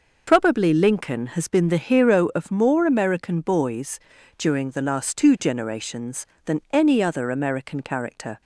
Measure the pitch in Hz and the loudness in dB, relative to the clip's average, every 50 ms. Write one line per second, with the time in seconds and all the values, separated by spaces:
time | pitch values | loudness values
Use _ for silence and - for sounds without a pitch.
0 | _ _ _ _ _ - 320 359 - 359 254 220 196 170 156 156 180 208 214 190 | _ _ _ _ _ 2 2 4 4 2 2 4 2 2 4 4 4 4 2 0
1 | - - 131 117 120 123 - 170 156 - - 190 170 170 175 170 - - 254 254 | -2 -6 -6 -6 -6 -6 -6 -6 -4 0 0 2 2 2 0 -2 0 2 2 4
2 | 254 240 208 180 175 170 - 165 - - 196 196 226 247 294 330 339 330 269 220 | 6 6 4 4 2 0 -2 -6 -6 -6 -2 0 2 2 2 2 2 2 2 2
3 | 196 190 185 170 - - 175 165 156 - 190 170 139 127 113 113 139 - - - | 0 0 -2 -4 -4 -4 -4 -4 -2 0 0 0 0 0 -4 -6 -8 -10 -12 -14
4 | _ _ - - - _ _ - - 165 143 139 135 135 131 143 135 143 139 135 | _ _ -20 -20 -20 _ _ -2 -2 0 0 0 -2 -4 -4 -4 -2 -2 -2 -2
5 | - - - - - 294 262 - - 156 127 120 113 110 110 110 - - - 120 | -4 -6 -4 4 4 4 4 4 0 -2 -2 -2 -4 -6 -6 -8 -10 -10 -10 -10
6 | 120 120 131 - - _ _ _ _ - 156 156 _ _ - 294 320 294 269 233 | -10 -8 -10 -12 -14 _ _ _ _ -4 -4 -4 _ _ 0 2 4 4 4 2
7 | 196 175 - 143 123 123 127 135 147 139 135 131 - - - 143 - - 139 127 | 2 0 -2 -4 -4 -4 -2 -2 -2 -2 -4 -4 -8 -8 -10 -10 -8 -6 -6 -6
8 | 120 - _ - - 120 107 - _ | -6 -8 _ -12 -12 -12 -12 -12 _